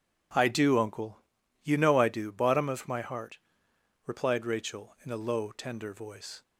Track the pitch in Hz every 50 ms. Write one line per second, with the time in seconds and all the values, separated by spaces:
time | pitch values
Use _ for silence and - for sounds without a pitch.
0 | _ _ _ _ _ _ - 131 123 123 113 151 147 143 135 117 113 107 - -
1 | 110 110 101 _ _ _ _ _ _ _ _ _ _ 143 147 143 156 156 143 131
2 | 117 113 110 113 107 107 101 95 123 123 131 147 147 143 131 123 - - 127 120
3 | 113 - 131 117 113 - - _ _ _ _ _ _ _ _ _ _ _ _ _
4 | _ - 120 - - 131 123 117 113 117 113 110 - - - 104 101 - _ _
5 | - 127 120 110 110 120 120 113 107 104 - - - 131 120 110 107 104 98 -
6 | 110 107 101 98 - - - - _ _ _